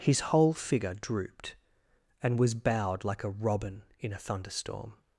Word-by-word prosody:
His 140 -3 +3
whole 160 0 +8
figure 110 - -1
drooped 105 -2 -6 0.7
and 120 -1 +2
was 120 -2 +5
bowed 110 -4 0
like 100 +1 -3
a 105 - -2
robin 105 0 -2 0.2
in 120 - -5
a 100 - -7
thunderstorm. 100 -1 -6
105 Hz, 150 wpm, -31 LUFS, 100-120 Hz, 0.7 s, whole